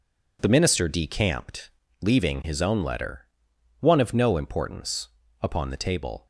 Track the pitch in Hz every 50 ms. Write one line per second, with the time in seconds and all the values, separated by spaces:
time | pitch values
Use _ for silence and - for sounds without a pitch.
0 | _ _ _ _ _ _ _ _ - 98 113 151 175 151 - - 90 80 71 85
1 | 78 71 - - 110 95 73 60 - - - - - - _ _ _ _ _ _
2 | 90 98 127 131 90 78 69 69 69 78 76 71 87 95 113 107 82 67 60 58
3 | 55 - - - _ _ _ _ _ _ _ _ _ _ _ _ - 151 170 147
4 | 123 - - 120 123 120 95 78 69 - - 82 71 - 95 92 - - - -
5 | - _ _ _ _ _ _ _ - - - 87 69 65 65 - - 92 90 85
6 | 67 60 55 - _